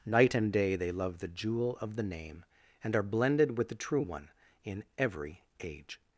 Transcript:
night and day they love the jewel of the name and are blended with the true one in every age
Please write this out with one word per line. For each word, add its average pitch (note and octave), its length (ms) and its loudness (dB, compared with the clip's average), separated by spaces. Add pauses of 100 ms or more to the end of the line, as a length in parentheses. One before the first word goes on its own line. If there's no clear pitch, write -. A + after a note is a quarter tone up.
night A#2 280 6
and A2 180 2
day G2 240 2
they F2 160 -2
love F#2 280 -4
the F#2+ 80 -6
jewel A2+ 500 -2
of G#2+ 180 -8
the A2+ 80 -2
name D#2+ 400 -8 (400)
and A2 120 0
are G#2 80 4
blended B2+ 520 2
with A2+ 140 0
the A2+ 80 -8
true C#3+ 280 0
one D#2 260 -8 (320)
in G2+ 220 -8 (120)
every F2 460 -4 (160)
age D2 400 -12 (180)